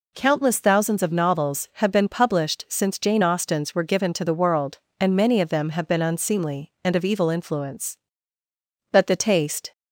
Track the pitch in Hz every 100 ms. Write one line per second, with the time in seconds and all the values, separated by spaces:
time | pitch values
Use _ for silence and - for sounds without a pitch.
0 | _ - 262 285 269 220 208 196 214 208
1 | 175 170 170 170 143 139 - - 208 202
2 | 196 - 240 185 156 - - - 196 -
3 | 202 214 175 175 - 156 147 175 165 190
4 | 185 170 170 160 180 160 139 - _ _
5 | 190 190 226 233 165 156 151 160 160 170
6 | 165 170 - 208 156 139 151 _ 185 180
7 | 190 208 165 170 - 151 139 139 - -
8 | _ _ _ _ _ _ _ _ _ 196
9 | 185 185 226 185 147 - - _ _